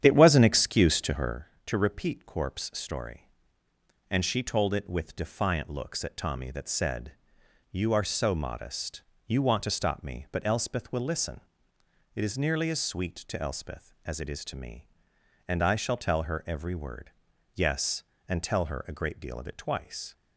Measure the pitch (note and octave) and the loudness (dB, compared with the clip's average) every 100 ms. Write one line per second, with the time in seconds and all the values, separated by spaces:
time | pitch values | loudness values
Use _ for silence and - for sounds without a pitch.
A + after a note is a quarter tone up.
0 | C#3+ C#3 D#3+ C#3+ A2+ - - A#2 E2+ - | 8 10 10 12 8 6 4 6 6 6
1 | - D2 B1 A#1+ - _ - G#2+ G2+ - | -2 -2 -4 -4 -12 _ -4 0 0 0
2 | F3+ - - F2 C2+ - - - - C#2+ | -6 -6 -10 -6 -4 -6 -8 -8 -8 -8
3 | A#1 - _ _ _ _ _ _ _ _ | -8 -14 _ _ _ _ _ _ _ _
4 | _ F#2+ F2+ B2+ B2 A2 G2+ G2+ - F2 | _ -2 0 -2 0 0 2 0 -2 -4
5 | - - E2 - G2 E2 C#2+ C#2+ - - | -4 -8 -8 -2 0 0 -2 -8 -6 -6
6 | - - D#2+ C2 C2 C2+ - - E2 A#1+ | -8 -6 -6 -4 -6 -8 -4 -2 -2 -4
7 | A#1+ _ _ _ _ _ _ F#2 A2 G#2+ | -10 _ _ _ _ _ _ -2 2 2
8 | F#2 - A2+ E2+ C2 A1+ A1+ - - - | 0 0 0 0 -2 -6 -10 -8 -10 -12
9 | _ _ - A#2+ C3 G#2+ G#2 - F2 C#2 | _ _ -2 0 2 2 0 -2 -2 -2
10 | C#2+ B1 C#2 - G#2 A#2 - B2 - B2 | -8 -10 -6 -4 0 0 -2 -6 -4 -4
11 | B2+ E3 - - _ _ _ _ _ _ | -2 -4 -4 -8 _ _ _ _ _ _
12 | _ - G#2 B2+ D3 D#3+ E3 D#3+ - A#2 | _ -4 -4 -2 -2 0 -2 -2 -2 -2
13 | F2+ - - - D2+ - - - - _ | -4 -6 -10 -6 -4 -6 -10 -14 -16 _
14 | - D#2 D2 D2 - C2+ B1+ A1+ - _ | -8 -6 -6 -8 -8 -10 -12 -14 -20 _
15 | _ _ _ _ - F2 E2+ A2+ - B2 | _ _ _ _ -4 2 2 2 0 -2
16 | - D#2+ D#2+ D#2+ - D#2 E2 F2+ C#2+ A#1 | 0 0 0 -4 -4 -6 -4 -6 -8 -10
17 | - _ _ _ _ - D#2+ C#2 - - | -16 _ _ _ _ 0 0 2 -4 -4
18 | _ _ - G2 - G2 D#2+ C#2 - D2+ | _ _ -4 -4 0 0 0 -6 -8 -6
19 | D#2+ - - A#1+ - - - C#3 - - | -6 -6 -10 -8 -10 -10 -6 -6 -6 -14
20 | - - _ | -14 -16 _